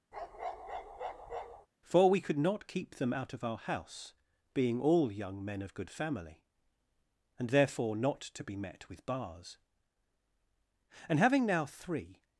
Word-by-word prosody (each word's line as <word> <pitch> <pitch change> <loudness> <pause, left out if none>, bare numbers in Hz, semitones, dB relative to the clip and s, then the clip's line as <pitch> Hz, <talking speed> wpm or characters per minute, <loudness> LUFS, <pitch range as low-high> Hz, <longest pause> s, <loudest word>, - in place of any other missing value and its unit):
For 185 +2 +8
we 195 -2 +4
could 175 -4 -2
not 190 +8 +1
keep 185 -1 -7
them 125 -4 0
out 130 +1 -4
of 130 - -11
our 115 -2 -3
house, - - -7 0.4
being 125 -2 +1
all 155 -3 +5
young 100 -1 -8
men 100 -1 -6
of 95 - -12
good - - -8
family, 85 - -6 0.9
and 125 -1 -3
therefore 135 -5 +4
not 135 +6 0
to - - -10
be 100 - -9
met 100 -2 -10
with - - -17
bars. 110 -10 -7 1.5
And 160 - +4
having 255 +1 +6
now 170 -6 +3
three 140 - -8
130 Hz, 140 wpm, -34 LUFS, 105-160 Hz, 1.5 s, For